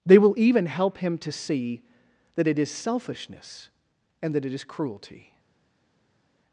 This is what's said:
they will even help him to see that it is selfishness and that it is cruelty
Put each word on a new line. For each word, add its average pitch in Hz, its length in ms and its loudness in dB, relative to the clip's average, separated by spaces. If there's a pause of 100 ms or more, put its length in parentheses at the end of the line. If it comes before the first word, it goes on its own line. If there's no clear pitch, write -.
they 190 120 10
will 202 200 6
even 233 280 4
help 180 320 -4
him 170 220 -4
to 156 120 -10
see 123 520 -6 (520)
that 165 120 0
it 156 100 0
is 147 140 -2
selfishness - 960 -10 (520)
and 160 120 -4
that 143 120 -2
it 131 80 -8
is 135 100 -10
cruelty - 720 -12 (1200)